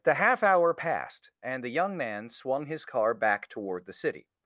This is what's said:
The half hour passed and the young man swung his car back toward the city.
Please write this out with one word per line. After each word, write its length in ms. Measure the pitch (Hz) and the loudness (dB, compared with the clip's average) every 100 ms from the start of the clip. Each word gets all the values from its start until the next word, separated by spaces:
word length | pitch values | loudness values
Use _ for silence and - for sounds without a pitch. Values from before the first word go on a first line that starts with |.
The 120 | - | 2
half 260 | 143 208 247 | 4 2 4
hour 320 | 208 185 170 | 4 6 4
passed 560 | 165 165 107 65 - - _ | 2 -2 -2 -4 -14 -20 _
and 200 | 123 131 | -8 -6
the 60 | 123 | -4
young 260 | 135 190 | 0 0
man 340 | 185 120 104 117 | -2 -4 -6 -8
swung 360 | - 131 135 | -8 -2 -2
his 200 | 147 156 | -2 -8
car 280 | - 127 107 | -4 0 0
back 340 | 113 110 101 - | 2 2 2 -2
toward 380 | 120 98 90 | -8 -6 -6
the 80 | 90 | -8
city. 380 | - 156 69 _ _ | -6 -6 -6 _ _